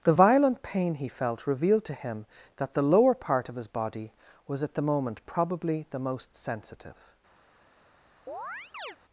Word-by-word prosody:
The 165 - +6
violent 245 - +7
pain 180 -4 -2
he 135 -3 -7
felt 120 -2 -4
revealed 175 +10 +3
to 150 - -6
him 115 -5 -9 0.3
that 135 -1 -5
the 145 - +1
lower 220 - +7
part 130 - -1
of 125 - -12
his 120 -3 -6
body 110 0 -6 0.3
was 140 +1 -3
at 150 - -4
the 155 - -1
moment 140 -7 -2
probably 170 -3 -2
the 135 - -6
most 130 -2 -6
sensitive. - - -7
145 Hz, 150 wpm, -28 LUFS, 125-175 Hz, 0.3 s, violent